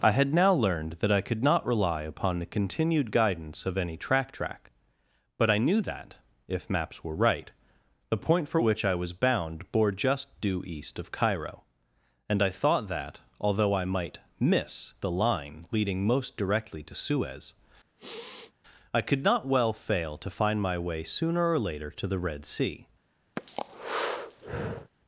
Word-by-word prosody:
I 110 - +8
had 140 +5 +3
now 185 +4 +7
learned 90 - +1
that 95 +5 +1
I 100 -1 +5
could 115 +3 -3
not 145 - +5
rely 95 -10 +1
upon 85 +4 -2
the 85 - -5
continued 140 - +1
guidance 90 -9 +1
of 95 0 -1
any 85 -4 -2
track 135 +7 +1
track, - - -7 0.7
but 115 -2 +5
I 105 - +4
knew 175 - +4
that - - -8 0.3
(if - - -4
maps - - -2
were 80 -1 -5
right) - - +2 0.6
the - - +2
point 165 -2 +2
for 165 - +2
which 110 -4 +3
I 95 -2 +3
was 90 0 -3
bound 85 -7 0
bore 110 -2 +4
just 135 +7 -1
due 95 -3 -1
east 80 -6 -7
of - - -8
Cairo, - - -1 0.6
and 105 -1 +1
I 100 - +5
thought 90 - +2
that, - - -6 0.2
although 105 0 +3
I 95 -2 0
might 90 -3 -3 0.2
miss - - +1
the 100 - -1
line 85 -6 -1
leading 100 -3 0
most 125 +3 +1
directly 105 -4 -1
to 75 - -14
Suez, 65 0 -2 1.4
I - - +5
could 140 -1 0
not 135 - +4
well 125 -4 +4
fail 85 -8 -2
to 100 - -7
find 105 +2 +1
my 90 -2 0
way 85 -2 -4
sooner 170 - +2
or 160 - +3
later 75 -2 -4
to 100 - -5
the 95 0 -1
Red 75 -5 -4
Sea. 75 - -1
100 Hz, 165 wpm, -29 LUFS, 85-120 Hz, 1.4 s, I